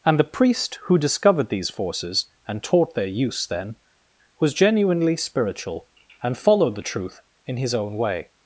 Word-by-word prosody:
'And 160 -1 +4
the 150 - +6
priest 250 +9 +1
who 180 - +4
discovered 150 - +3
these 95 -4 -2
forces 95 +3 -2 0.2
and 105 0 -7
taught 170 -2 +2
their - - -1
use, 110 +4 -2
then?' 110 +4 -7 0.6
'Was 155 -3 +2
genuinely 180 -3 +3
spiritual - - -4 0.3
and 120 0 -3
followed 195 - +4
the 105 - -8
truth 95 -2 -7 0.2
in 125 - -6
his 125 -1 -2
own 105 -3 -3
way. 105 -5 -3
135 Hz, 165 wpm, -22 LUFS, 105-175 Hz, 0.6 s, the